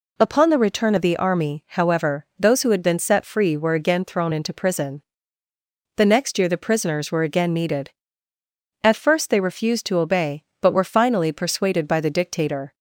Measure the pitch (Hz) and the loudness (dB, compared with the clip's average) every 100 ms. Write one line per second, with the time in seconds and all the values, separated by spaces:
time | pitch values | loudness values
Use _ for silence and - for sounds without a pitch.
0 | _ _ 220 277 330 302 214 - 220 202 | _ _ 0 4 4 4 2 0 0 0
1 | 175 170 185 180 151 151 _ - 175 170 | 0 0 -2 -2 -2 -6 _ -2 0 0
2 | 156 143 _ _ 202 262 254 196 175 170 | -2 -4 _ _ 2 2 2 0 0 -2
3 | - 202 - 214 190 151 160 160 156 180 | 0 0 0 -2 0 0 0 0 0 -2
4 | 185 185 165 156 151 - 190 180 143 143 | -2 -2 -2 -2 -6 -4 -4 -2 -6 -8
5 | _ _ _ _ _ _ _ _ _ - | _ _ _ _ _ _ _ _ _ 0
6 | 208 214 - - 180 175 - 220 180 151 | 4 4 0 -2 0 -2 0 -2 0 -4
7 | 147 160 160 175 175 165 165 143 135 _ | -2 -2 0 0 0 -2 -2 -4 -6 _
8 | _ _ _ _ _ _ _ _ 220 220 | _ _ _ _ _ _ _ _ 0 2
9 | - 311 - 214 185 - 220 233 - 180 | 2 0 2 0 0 -2 -2 -2 -2 -2
10 | 160 185 151 147 _ _ 185 185 180 220 | 0 -2 -2 -6 _ _ 2 2 0 2
11 | 247 220 160 147 175 - 196 180 151 160 | 2 2 -2 -2 -6 -2 0 0 0 0
12 | 156 151 180 - 151 139 135 _ | 0 -2 -4 -4 -4 -4 -8 _